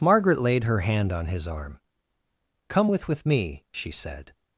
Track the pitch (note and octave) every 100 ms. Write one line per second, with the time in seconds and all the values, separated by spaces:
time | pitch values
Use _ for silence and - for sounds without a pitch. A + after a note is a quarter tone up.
0 | D#3 G#3+ F#3+ C#3 B2 B2 A2+ A2 F2+ G#2+
1 | G2 F2 E2 F2+ E2 D#2 C#2+ - _ _
2 | _ _ _ _ _ _ _ F#3 G#3+ G3
3 | - D3+ D3+ C#3+ E2+ D2 _ - - -
4 | E2 C#2+ C#2+ _ _